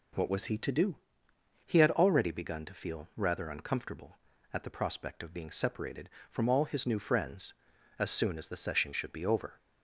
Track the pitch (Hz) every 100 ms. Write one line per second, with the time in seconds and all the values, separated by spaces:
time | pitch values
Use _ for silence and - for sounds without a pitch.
0 | _ - 90 98 - 107 - 131 202 -
1 | _ _ _ _ _ _ - 170 156 -
2 | 190 156 92 80 85 80 78 98 90 80
3 | 78 - 95 87 80 73 - 127 - 80
4 | 80 - _ _ _ - - - 92 -
5 | 69 - 82 87 78 - 127 - 71 -
6 | - - - - 117 131 151 135 127 107
7 | - 117 69 95 - - _ _ _ -
8 | 101 - 110 80 - - - 82 - 71
9 | - - 90 110 - - _ _